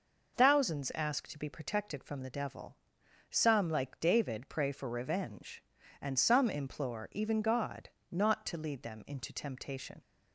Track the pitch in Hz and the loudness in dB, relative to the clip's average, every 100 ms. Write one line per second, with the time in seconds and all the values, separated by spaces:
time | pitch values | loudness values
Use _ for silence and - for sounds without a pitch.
0 | _ _ _ - 262 294 247 147 143 - | _ _ _ 6 8 8 4 0 -2 -2
1 | 151 147 - 147 147 - - 208 208 139 | -2 -2 -8 -8 -8 -6 -2 -2 -2 -10
2 | - 139 131 139 139 98 - - _ _ | -6 -6 -4 -4 -4 -6 -14 -16 _ _
3 | _ _ _ - 233 214 175 156 131 - | _ _ _ 4 6 6 2 0 -2 0
4 | 165 226 156 110 127 - 143 139 131 120 | 4 4 2 -4 -4 -2 -2 -2 -4 -4
5 | 131 185 147 - - - _ _ - - | -2 -2 -2 -8 -14 -16 _ _ -20 -8
6 | 139 135 - 247 240 147 135 - 131 113 | -2 0 4 4 4 0 -4 -4 -4 -4
7 | 107 - 214 220 220 233 139 113 - _ | -6 -4 0 0 2 0 -2 -6 -14 _
8 | _ 170 214 208 - 160 156 135 120 110 | _ 0 2 2 -2 -6 -4 -4 -6 -10
9 | - 135 - - 143 127 - 135 - - | -8 -6 -6 -6 -6 -6 -6 -8 -8 -14
10 | _ _ _ | _ _ _